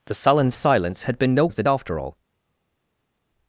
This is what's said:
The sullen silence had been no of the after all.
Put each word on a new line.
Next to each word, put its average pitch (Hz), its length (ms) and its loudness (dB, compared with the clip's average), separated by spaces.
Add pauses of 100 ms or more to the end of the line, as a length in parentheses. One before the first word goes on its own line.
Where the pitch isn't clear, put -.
The - 80 -4
sullen 139 340 2
silence 101 540 0
had 123 160 -6
been 131 160 0
no 147 120 2
of - 100 -8
the 107 100 -4
after 131 320 -4
all. 67 180 -10 (1300)